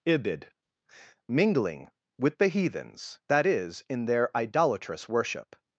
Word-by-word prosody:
Ibid. 160 -7 0 0.8
Mingling... 125 - +1 0.3
with 145 +4 0
the 200 - +7
heathens; 190 -5 -4
that 145 +3 +4
is, 90 - 0
in 120 -3 -3
their 120 0 +2
idolatrous 115 -2 0
worship. - - -2
135 Hz, 115 wpm, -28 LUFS, 115-165 Hz, 0.8 s, the